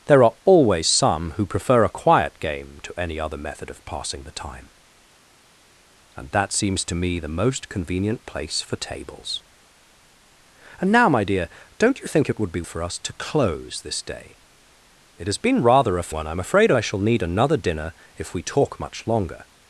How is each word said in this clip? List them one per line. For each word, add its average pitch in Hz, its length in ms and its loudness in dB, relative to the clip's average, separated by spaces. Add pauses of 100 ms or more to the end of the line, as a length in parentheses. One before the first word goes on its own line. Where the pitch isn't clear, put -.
There 135 160 8
are 113 100 6 (120)
always 117 420 6
some 85 500 2
who 107 80 0
prefer 113 380 2
a 95 60 2
quiet 120 500 2
game 71 440 -8
to - 160 -12
any 82 200 -4
other 76 180 -6
method 73 320 -10
of - 160 -16
passing 69 380 -10
the 71 80 -16
time, - 380 -14 (1500)
and 65 160 -12
that 98 220 0
seems 95 320 -2
to 92 100 -4
me 87 240 -2
the 78 80 -8
most 98 420 -2
convenient 98 580 -4
place - 340 -6
for - 140 -8
tables. - 680 -12 (1400)
And 185 120 2
now, 240 160 6
my 120 160 4
dear, 92 240 0 (300)
don't 254 220 2
you - 60 -14
think - 220 2
it - 100 -4
would 98 140 -4
be 87 100 -4
for 82 200 -8
us 87 180 -6
to - 140 -12
close 76 680 -4
this - 220 -10
day? 62 340 -14 (840)
It 104 100 -6
has 101 100 -4
been 247 240 0
rather 117 340 6
a 87 160 -4
one; 78 140 -6
I'm 82 120 -4
afraid 202 320 4
I 127 100 4
shall 101 200 -4
need 113 200 2
another 110 360 0
dinner 80 360 -4 (240)
if - 160 -10
we 87 100 -6
talk - 360 -2
much - 300 -8
longer." 104 360 -4 (240)